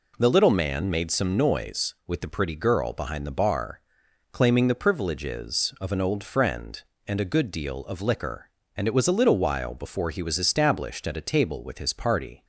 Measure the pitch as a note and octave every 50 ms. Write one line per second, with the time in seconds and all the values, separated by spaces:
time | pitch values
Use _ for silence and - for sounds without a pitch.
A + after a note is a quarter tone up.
0 | _ _ _ - A#2 A#2+ C3+ F#3+ G#3+ F3 A2 F2+ D#2+ C#2+ C2+ C#2+ F2 G2 E2+ E2
1 | F2 E2 - - G2+ F#2 F#2 A2 C#3+ C#3+ F2 C2 G#1+ G#1+ - - - - _ _
2 | _ - F2 - - D#2+ - - G2 E2+ D#2 D2+ E2 A#2 A#2+ E2 A#1+ A#1 B1 -
3 | D2 B1+ D2+ D2 C#2+ D2 C2+ - G2+ G#2+ E2+ C2 A1+ G#1+ - _ _ _ _ _
4 | _ _ _ _ _ _ - - B2+ A#2+ B2 B2 B2+ B2 B2 - - G3+ F#3+ D3+
5 | G#2 F2 D2+ C2 - C2+ A#1+ A#1+ A1+ A1+ A1 - - - - - F#2+ F#2 G2+ F#2+
6 | F#2+ F#2 G#2 G2+ - - - C#3 B2+ F#2 B1 A#1 A1+ A1+ A1 - _ _ _ _
7 | _ - G#2 G2 G2+ F#2 - D#3+ D3+ G#2 - E2+ C#2+ C#2 C2 C2+ C2+ - G2 E2+
8 | G2 A#2 A#2 - - C2+ A1 - - _ _ _ _ _ _ - G2+ A2 G#2+ C3
9 | A#2+ F3 F3+ G#3 B3+ A#3+ C3+ F#2 F2+ D2+ C#2 C2+ B1 A#1+ A#1+ A#1+ D2 - - F#2+
10 | F2 E2 D#2+ F#2+ E2+ D#2+ D#2 D#2+ F2+ - - - D3+ D3+ A#2+ D2+ C#2+ A1 - -
11 | - E2 D2+ D#2+ - - - D#3 B2 D#2+ D2 A#1+ A#1 C2 B1+ - D2+ - - -
12 | - A#2+ A2 E2+ C2+ A#1 A#1+ - _